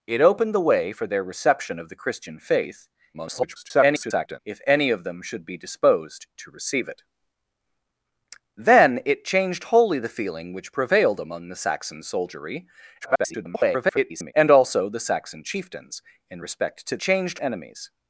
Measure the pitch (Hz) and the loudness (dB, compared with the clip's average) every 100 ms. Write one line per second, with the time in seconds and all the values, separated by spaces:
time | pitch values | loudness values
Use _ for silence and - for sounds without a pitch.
0 | - 117 165 208 220 208 160 104 85 107 | -4 6 6 6 0 2 4 4 2 -4
1 | 104 98 92 - 156 139 - 85 82 - | -2 -2 -2 0 2 2 -2 -8 -10 -8
2 | - 113 - 78 - 151 80 - _ _ | -6 -6 -12 -18 0 0 0 -12 _ _
3 | _ 78 82 - 85 - - 143 139 147 | _ -14 -12 -6 -6 -6 -2 4 4 2
4 | 117 98 78 76 - 101 - 143 139 104 | -2 -4 -4 -12 -12 -8 0 2 2 0
5 | 87 87 - 110 80 90 - - 143 95 | -4 -10 -10 -12 -10 -12 -12 2 4 4
6 | 78 - - - - - - 135 80 - | -2 -18 -20 -20 -20 -14 -6 -4 -6 -12
7 | _ _ _ _ _ _ _ _ _ _ | _ _ _ _ _ _ _ _ _ _
8 | _ _ _ - _ - 123 240 151 123 | _ _ _ -20 _ -4 6 8 8 4
9 | - 143 - 190 190 175 - 233 226 147 | -2 -2 0 -2 0 -6 2 4 4 0
10 | 113 - 98 82 87 92 - - 123 202 | -4 -6 -6 -6 -10 -12 -8 -6 0 2
11 | 147 95 78 85 87 90 - 76 - 78 | 2 0 -8 -10 -12 -6 -4 -4 -8 -14
12 | 80 95 90 76 78 139 180 _ - _ | -6 -4 -4 -8 -12 -12 -14 _ -20 _
13 | - - - 117 90 87 110 139 185 135 | -2 0 0 -4 -10 0 0 2 0 0
14 | - 80 - - 151 143 127 - 101 113 | -2 -6 0 2 8 6 6 0 -2 -6
15 | - 85 - 78 78 98 90 - - - | -4 -4 -4 -14 -10 -10 -10 -16 -16 -20
16 | _ _ _ 90 85 - 90 - - 117 | _ _ _ -14 -12 -4 -4 -4 -10 -6
17 | - 190 180 - 139 104 64 - - _ | 0 0 -2 -4 -6 -6 -10 -18 -20 _